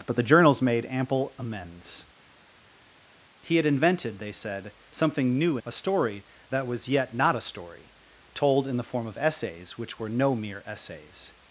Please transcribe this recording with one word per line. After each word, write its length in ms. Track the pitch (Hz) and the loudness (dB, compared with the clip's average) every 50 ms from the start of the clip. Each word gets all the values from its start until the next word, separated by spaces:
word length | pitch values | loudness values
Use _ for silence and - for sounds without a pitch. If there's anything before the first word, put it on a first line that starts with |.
| - | -4
But 100 | - 120 | 0 0
the 80 | 120 120 | 0 4
journals 380 | 110 147 170 175 151 135 - | 6 8 8 10 8 6 6
made 240 | 131 127 117 117 113 | 2 2 2 2 0
ample 480 | - 131 131 131 - 135 131 135 - - | -2 -2 -4 -2 0 0 0 0 -2 -6
amends. 680 | - 120 117 110 98 87 85 85 87 85 - - - - - - - - - - - - - - - - - - - - - - - - - - - - - _ - | -8 -8 -6 -6 -8 -8 -12 -14 -16 -14 -14 -14 -14 -16 -20 -20 -20 -20 -20 -20 -20 -20 -20 -20 -20 -20 -20 -20 -20 -20 -20 -20 -20 -20 -20 -20 -20 -20 -20 _ -20
He 140 | - - 165 | -2 2 2
had 100 | 165 151 | 4 4
invented, 520 | 151 143 131 147 170 185 175 - 117 107 98 | 4 2 4 4 2 2 2 -4 -8 -8 -8
they 140 | 107 104 | -10 -10
said, 400 | 101 - - 107 98 98 95 104 - - - - | -10 -8 -8 -8 -8 -8 -10 -12 -16 -18 -20 -18
something 460 | - - 165 156 143 151 131 123 123 135 | -2 0 0 0 2 0 0 2 2 2
new 200 | 160 175 143 117 - | 2 0 0 -2 -4
a 60 | 120 | -8
story 560 | 113 - - 185 196 185 139 113 101 101 - - - - - - | -12 -4 -2 -2 0 2 0 0 -2 -6 -14 -18 -20 -20 -10 -4
that 160 | 131 135 135 | -4 -4 -2
was 220 | 123 120 117 - 127 | -4 -6 -6 -2 0
yet 260 | 135 139 127 120 117 | 0 0 0 0 0
not 200 | 123 139 165 156 | 2 2 2 2
a 60 | 113 | 0
story, 520 | - - - 101 87 85 82 - - - - - - - - - - - - | -6 -8 -12 -12 -14 -14 -16 -20 -20 -20 -20 -20 -20 -20 -20 -20 -20 -16 -4
told 320 | - 147 143 135 139 131 | 0 2 4 4 4 2
in 100 | 135 127 | 0 -4
the 60 | 123 | -4
form 240 | 120 - - 123 113 | -4 -4 -6 -6 -6
of 100 | 113 101 | -6 -6
essays 600 | 120 139 156 151 - - 95 82 85 90 - - | 0 0 0 0 0 -8 -8 -8 -10 -14 -14 -10
which 220 | - 113 - - - | -10 -10 -10 -8 -10
were 100 | 113 107 | -8 -4
no 260 | 113 120 139 139 131 | 0 2 2 2 2
mere 280 | 113 107 104 98 101 - | 0 -4 -6 -10 -10 -10
essays. 680 | 107 107 - - - 85 76 76 76 - - - - - - - - | -12 -12 -12 -12 -14 -14 -16 -16 -20 -16 -16 -16 -16 -18 -20 -20 -20